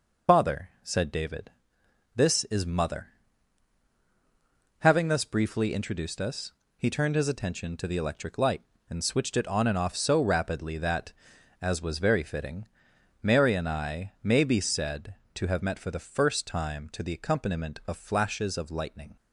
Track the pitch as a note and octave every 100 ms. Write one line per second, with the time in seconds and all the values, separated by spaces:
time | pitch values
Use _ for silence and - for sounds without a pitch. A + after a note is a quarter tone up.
0 | _ _ - F3 E2 D2 F2+ _ - -
1 | D#2+ D#2+ D#2 D#2 - _ _ _ _ _
2 | _ - D#3 D#3+ - G#2 F2 E2+ E2+ -
3 | - _ _ _ _ _ _ _ _ _
4 | _ _ _ _ _ _ _ _ D#3+ D#3
5 | E3 D3+ - A2 G#2+ - A2 G2 - F2
6 | D#2+ - G2 - - _ _ _ A#2+ C3
7 | D3 D3+ C#3+ - F#2+ E2+ F2 E2 F2 F2
8 | D2+ - - - C3 F#2 _ _ _ E2+
9 | - - - B2 - G2+ A#2 F#2+ F2+ -
10 | - D#3 A#2 E2+ D#2+ D#2+ D#2 D#2+ E2+ E2+
11 | - _ - - _ _ F#2 F2 E2 D2+
12 | G2 G#2+ D2+ D2+ C#2 E2+ G#2+ _ _ _
13 | _ _ G2+ B2+ C3+ F#2+ E2+ D#2 D2+ D#2
14 | G2 _ G2+ B2 C#3+ A2+ - - D2 D2
15 | D#2 - _ - F2+ F2+ G2 - F#2 E2+
16 | - - D3 - - F2 D#2 D2+ D2+ -
17 | F2 E2 - D#3 G#2 E2 D#2+ D2 - E2+
18 | - G#2 G#2 - G#2 F2 D#2 D#2+ D#2+ -
19 | D#2 F#2 _